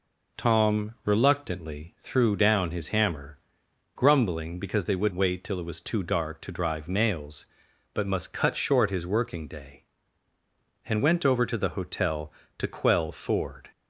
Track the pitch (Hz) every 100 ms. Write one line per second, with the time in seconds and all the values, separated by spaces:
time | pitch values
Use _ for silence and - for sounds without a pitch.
0 | _ _ _ - 120 110 107 107 104 -
1 | - 104 131 139 - 90 78 76 82 _
2 | - 131 117 98 104 107 90 85 80 110
3 | 107 73 71 - _ _ _ _ _ -
4 | 131 147 101 82 80 87 95 107 92 92
5 | 101 92 95 90 - 92 85 80 - 107
6 | 90 90 80 80 - 87 82 78 78 95
7 | 113 82 73 - - _ _ _ _ -
8 | 98 95 - - 147 - - 135 104 95
9 | 87 107 117 85 76 76 69 71 _ _
10 | _ _ _ _ _ _ _ _ - 107
11 | 139 170 143 123 117 110 92 95 90 -
12 | 90 78 76 - _ - - - 127 95
13 | 80 - - 104 73 69 - _